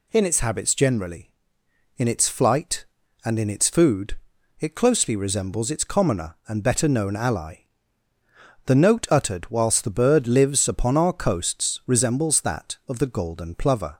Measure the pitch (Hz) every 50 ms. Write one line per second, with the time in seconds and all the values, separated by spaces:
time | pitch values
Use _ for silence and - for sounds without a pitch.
0 | _ _ - 226 208 175 - - 123 113 104 101 104 - - - 139 135 127 110
1 | 92 87 85 78 - _ _ _ _ _ _ _ _ _ _ _ _ _ _ -
2 | 123 117 113 - - - - - 131 110 120 147 - _ - - - _ _ _
3 | _ _ _ _ - 117 113 110 110 104 101 - - - - 165 170 151 107 95
4 | 101 - - - - _ _ _ _ _ _ _ - 156 _ - - 247 240 -
5 | - - 113 98 98 98 95 104 95 95 90 110 117 117 151 - - - - 202
6 | 196 160 113 90 80 80 - _ _ - 110 107 98 127 - - 160 151 135 113
7 | 101 98 101 101 117 127 117 90 78 78 95 _ _ _ _ _ _ _ _ _
8 | _ _ _ _ _ _ _ - - - _ _ _ - 131 135 165 208 233 226
9 | - - 160 139 - - 98 87 - - 113 117 113 113 - - - 113 95 120
10 | 123 135 151 156 123 113 120 131 139 139 143 135 - - 98 - - 123 135 156
11 | 170 180 170 - - - 98 85 - - - _ - - - - _ - 127 117
12 | 123 117 120 135 160 160 135 - - 107 80 - - - - _ _ - 131 113
13 | 147 127 - 107 87 82 82 87 87 82 85 - - 147 131 107 90 71 -